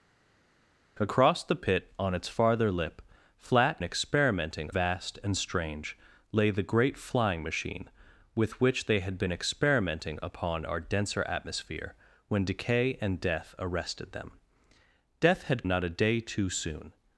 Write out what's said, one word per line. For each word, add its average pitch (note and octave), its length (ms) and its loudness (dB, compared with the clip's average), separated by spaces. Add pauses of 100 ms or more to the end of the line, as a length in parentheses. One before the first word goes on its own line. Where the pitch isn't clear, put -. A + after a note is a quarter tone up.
(1000)
Across C3 440 4
the - 120 0
pit - 440 0
on F#2+ 160 0
its E2+ 120 -6
farther A2+ 440 2
lip, E2 320 -4 (320)
flat B2+ 460 2
experimenting E2+ 880 0
vast F2+ 540 -2
and G2+ 140 0
strange, D#2 600 -4 (360)
lay G#2+ 180 4
the F#2+ 180 -2
great B2+ 280 2
flying G#2 440 0
machine - 480 -6 (460)
with A2 240 2
which B2+ 280 2
they G#2+ 120 4
had F#2 180 -4
been F2+ 140 0
experimenting F2 920 0
upon E2 440 -4
our E2+ 160 -4
denser G2+ 420 -2
atmosphere - 720 -6 (320)
when G2+ 180 2
decay A#2+ 560 0
and F#2+ 200 -2
death E2 380 -4
arrested F2+ 520 -6
them. - 200 -12 (920)
Death D#3+ 240 4
had - 220 0
not F2+ 160 2
a F2+ 60 0
day G#2+ 300 2
too G2+ 300 -2
soon. D#2+ 440 -6 (240)